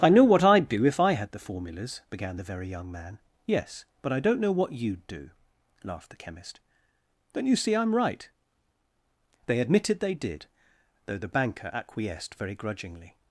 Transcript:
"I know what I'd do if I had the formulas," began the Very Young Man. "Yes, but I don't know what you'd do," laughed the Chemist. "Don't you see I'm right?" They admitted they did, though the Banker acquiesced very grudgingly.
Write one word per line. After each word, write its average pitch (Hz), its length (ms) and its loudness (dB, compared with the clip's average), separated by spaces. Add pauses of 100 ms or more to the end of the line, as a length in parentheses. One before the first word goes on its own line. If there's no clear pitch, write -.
"I 165 60 8
know 220 140 10
what 196 200 8
I'd 196 240 8
do 107 160 0
if 139 160 2
I 185 140 4
had 104 180 -4
the 104 60 -14
formulas," 90 720 -10
began 92 300 -8
the 95 60 -10
Very 92 260 -8
Young 90 220 -10
Man. 87 280 -14 (280)
"Yes, - 400 -4 (160)
but 131 100 -2
I 131 60 0
don't 226 200 0
know 208 120 0
what 180 220 0
you'd 110 340 -4
do," 76 240 -12 (520)
laughed 87 280 -12
the - 60 -20
Chemist. - 440 -18 (720)
"Don't 254 140 -4
you 254 100 4
see 214 180 0
I'm 220 200 0
right?" 233 340 -2 (1160)
They 120 120 0
admitted 185 400 2
they 196 140 -4
did, 92 320 -8 (640)
though 104 100 -6
the 95 100 -8
Banker 113 460 -4
acquiesced 107 600 -8
very 101 200 -8
grudgingly. 90 640 -12 (140)